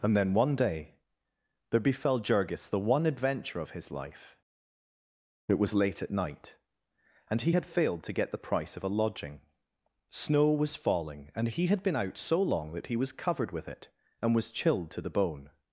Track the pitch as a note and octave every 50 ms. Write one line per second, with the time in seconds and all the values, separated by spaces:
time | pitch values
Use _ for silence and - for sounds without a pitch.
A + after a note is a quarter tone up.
0 | - A#2 G#2+ G2+ G2 F#2+ F#2+ G#2+ B2+ D3 C#3+ B2 B2+ G#2 E2 D#2+ C#2+ - _ _
1 | _ _ _ _ _ _ _ _ _ _ _ _ _ _ - A#2 G#2 C#3 C3 -
2 | - C#3+ C3 A#2+ G#2+ - A#2 G2+ G2 E2+ F2 - - - - G2 G2+ A2 B2+ D3+
3 | E3 D#3+ C#3 A#2+ B2+ C3+ C#3 A#2 - - - F2+ D#2 - - F2 - - C#2+ C#2
4 | C#2 C#2+ - - - - - _ _ _ _ _ _ _ _ _ _ _ _ _
5 | _ _ _ _ _ _ _ _ _ - G2+ F2+ G#2 G2 - G2+ G2+ G2 F#2+ -
6 | - - G2+ G2+ F#2 D2+ C#2+ - - - - _ _ _ _ _ _ _ _ _
7 | _ _ _ _ _ _ A2 A2+ A2+ D#3+ E3+ F3+ - - - F3 E3 A2+ F2 E2
8 | - - F#2+ - G#2 - - - - - G2+ F2 D#2+ - - F2 F#2+ F#2+ G2+ G#2+
9 | A2 A2 G2+ - - C#2+ C#2+ C#2+ _ _ _ _ _ _ _ _ _ _ _ _
10 | _ _ - - - - D3+ D3 D3 D3+ D3+ D3 D3+ D3 - - - A2+ F#2+ F2
11 | D#2+ D#2 D2 D2 C#2+ - _ A2 A#2 A2+ A2 - F3+ E3+ G3+ F#3 - G3 D#3 B2
12 | G2+ F#2+ - - - - D#3+ F3+ G3 E3 G#2 E2 D#2 D#2 D#2+ F2 - - A#2+ A2+
13 | C3 C3 - - - F3+ E3 - A#2+ - E2 D#2+ - - - _ - - _ _
14 | _ _ _ _ - A#2 A#2 A#2 A2+ - - - - E3+ C3+ G2 E2+ D#2 - -
15 | D#2 F#2 - G2+ G2 F2 D#2 C#2+ C#2 C#2+ _ _ _ _